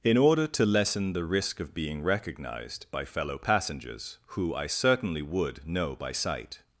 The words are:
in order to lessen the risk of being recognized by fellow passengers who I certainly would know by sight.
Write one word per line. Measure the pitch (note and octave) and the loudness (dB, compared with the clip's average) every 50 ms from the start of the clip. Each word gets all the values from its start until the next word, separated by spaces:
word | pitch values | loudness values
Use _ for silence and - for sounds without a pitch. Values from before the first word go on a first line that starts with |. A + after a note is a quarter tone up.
| - | 6
in | A#2 A2+ | 6 6
order | B2 C#3 D3+ D#3+ D#3 D#3 | 8 8 8 6 6 2
to | D3+ - - A#2 | 0 2 2 4
lessen | G#2 G#2 G#2 G2+ - - G2+ G2 F#2+ F2 | 6 6 4 4 2 0 -2 -2 -2 -2
the | F2 E2+ | -2 0
risk | E2 F#2 G2 F#2+ - - - | 2 2 0 0 0 -6 -6
of | E2+ - - | -8 -8 -4
being | F2 D#2 D2+ D2+ D2 | -4 -4 -4 -4 -2
recognized | D2 F2+ G2 G#2+ - F2+ - - C#2+ A#1+ A#1 A#1 A#1 A#1+ - - - _ | 0 0 0 0 -2 -8 -10 -8 -10 -8 -8 -8 -10 -12 -12 -14 -12 _
by | - C#2 C#2 | -8 -8 -8
fellow | - - E2 D2+ C#2+ C#2 | -6 -4 -4 -4 -4 -6
passengers | C#2 - - G#2+ G2+ - - D#2 C2+ A#1+ A#1+ A1 A1+ - - - _ _ | -4 0 2 2 2 2 -2 -8 -8 -10 -12 -12 -10 -12 -14 -14 _ _
who | _ - G#2 F2+ E2 C2+ | _ -4 -2 -2 -2 -2
I | C2 D2+ | -2 -4
certainly | D2+ - - - B2+ B2+ B2 A2+ F#2+ E2 D#2 | -4 -2 2 4 2 2 2 0 -4 -2 -4
would | D2 C#2+ E2+ F#2+ E2+ C#2 B1 B1 C#2 | -4 -2 0 0 0 0 -4 -8 -8
know | D#2+ E2+ F2+ E2+ D2 C2 | -4 -2 -2 -2 -2 -4
by | B1+ C#2 C2 | -6 -6 -6
sight. | C2 - - F#2+ D2+ A#1+ A1+ - - - _ _ _ _ | -4 -4 -4 -4 -4 -6 -8 -14 -16 -20 _ _ _ _